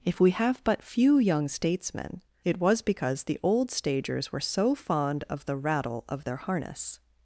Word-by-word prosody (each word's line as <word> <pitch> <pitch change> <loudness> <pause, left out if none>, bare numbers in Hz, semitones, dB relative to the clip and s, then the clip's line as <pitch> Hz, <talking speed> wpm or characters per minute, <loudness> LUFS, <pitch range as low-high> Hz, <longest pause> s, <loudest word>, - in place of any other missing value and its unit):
If 175 0 -2
we 185 0 +8
have 235 +6 0
but 220 -2 +2
few 275 +4 +5
young 160 - +3
statesmen, 180 +4 -4 0.2
it 175 -1 0
was 200 +6 +4
because 135 - -1
the 155 - -4
old 230 +8 +3
stagers 140 - -2
were - - -4
so 200 - +2
fond 145 - -1
of 145 - -7
the 140 - -3
rattle 135 -5 -2
of 140 +1 -6
their 125 - -5
harness. 160 - -5
170 Hz, 180 wpm, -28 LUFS, 140-210 Hz, 0.2 s, we